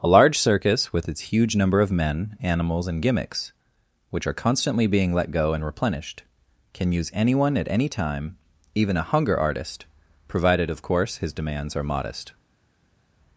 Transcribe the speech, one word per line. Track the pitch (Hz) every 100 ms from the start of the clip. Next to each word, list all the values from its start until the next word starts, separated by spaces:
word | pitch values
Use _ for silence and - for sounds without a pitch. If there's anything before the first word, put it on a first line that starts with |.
A | 87
large | 95 143 151
circus | 120 101 104 110 -
with | 87 85
its | 78 -
huge | 110 113
number | 107 95 98
of | 101
men, | 90 76 76 107 104
animals, | 90 85 85 82 90
and | 82
gimmicks, | 117 110 - - - _ _ _ _ _ _
which | 87
are | 76 71
constantly | 113 131 151 120 110
being | 98 92
let | 87 82
go | 82 78
and | 80
replenished, | 78 - 120 76 - - _ _ _ _ _
can | - 90
use | 85 80
anyone | 104 113 135 143
at | 135 -
any | 104 147
time, | - 78 71 80 - _ _ _
even | 107 101 87
a |
hunger | 78 156 135 80
artist, | 78 71 - - - _ _ _ -
provided, | 92 90 90 82
of | 78
course, | - 90 104 -
his | 82
demands | 78 78 73 73
are | 73
modest. | 73 69 57 - - _ _ _ _ _ _ _ _ _ _